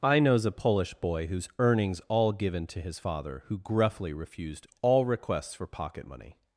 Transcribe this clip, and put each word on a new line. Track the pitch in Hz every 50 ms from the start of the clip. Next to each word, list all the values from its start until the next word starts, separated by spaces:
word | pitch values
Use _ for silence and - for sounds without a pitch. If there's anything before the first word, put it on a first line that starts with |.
| -
I | 139 143 151
knows | 147 139 127 117 107
a | 107
Polish | - - - 120 104 98 87 - -
boy | _ - 87 82 80 82
whose | 80 92 90 90 - _ -
earnings | 123 120 117 110 104 95 92 85 -
all | _ 110 113 113 107
given | 104 101 104 95 87 87 85
to | - - 92
his | 80 90 80
father | - - 95 82 76 71 73 67 67 -
who | - 107
gruffly | 98 - - 110 110 110 107 - - 95 82 73
refused | 76 80 - - - 85 78 76 - - _ _ _
all | - 123 127 135 131
requests | 123 120 110 - - 92 76 - - -
for | - 90
pocket | - - - 80 76 - - -
money. | - 65 62 52 58 - _ _ _ _